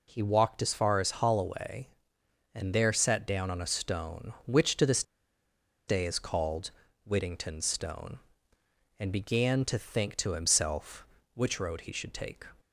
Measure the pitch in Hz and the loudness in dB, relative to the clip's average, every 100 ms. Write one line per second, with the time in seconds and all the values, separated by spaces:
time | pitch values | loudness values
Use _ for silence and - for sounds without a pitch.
0 | _ - 101 107 110 - 107 - 107 101 | _ -4 4 6 6 2 -2 2 4 4
1 | 95 - 117 110 90 - - 104 135 _ | 2 2 4 4 2 -4 -8 -8 -12 _
2 | _ _ _ _ _ 113 95 101 113 - | _ _ _ _ _ -6 0 4 4 4
3 | - 107 101 98 92 90 85 - - 87 | 2 2 0 -2 -2 -4 -4 -4 -2 -4
4 | 80 85 - - - 131 - - 135 127 | -4 -10 -12 -12 2 4 4 2 2 2
5 | - _ _ _ _ _ _ _ - 98 | -2 _ _ _ _ _ _ _ -4 -2
6 | 87 - - 87 78 80 - - _ _ | 0 -4 -2 -2 0 -4 -8 -16 _ _
7 | - 101 90 87 - 78 - - 87 78 | -2 0 0 -6 -8 -4 -2 -2 -4 -8
8 | - - _ _ _ _ _ _ _ _ | -12 -14 _ _ _ _ _ _ _ _
9 | 101 98 - 117 123 131 131 117 - 113 | -4 -4 0 2 4 2 0 -2 -2 -2
10 | 104 - 101 82 82 - 78 76 - - | -2 -2 -4 -2 2 2 2 -4 -8 -18
11 | - _ _ - 123 - 90 82 - - | -20 _ _ -4 -2 -2 -6 -6 -8 -10
12 | - - - - - - _ | -10 -8 -10 -10 -18 -20 _